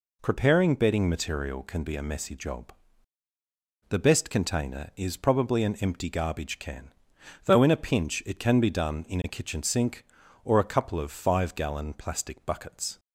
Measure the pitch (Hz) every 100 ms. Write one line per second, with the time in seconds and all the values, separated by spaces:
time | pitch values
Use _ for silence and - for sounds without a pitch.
0 | _ _ - 104 135 165 185 135 113 104
1 | 92 82 - 76 69 65 65 85 73 73
2 | 73 73 - 71 73 62 60 - _ _
3 | _ _ _ _ _ _ _ _ _ 98
4 | 135 156 - 107 90 82 69 65 76 -
5 | 92 - - 131 120 120 107 101 98 87
6 | 87 85 80 80 80 - - 64 67 _
7 | _ _ - - - 117 139 156 - 113
8 | 76 - - 95 117 123 113 90 78 76
9 | 80 92 85 - - 80 - 123 120 -
10 | _ _ - - - 107 98 - - 87
11 | 76 - - 92 87 - 76 73 76 -
12 | - - - - - - - - - -
13 | _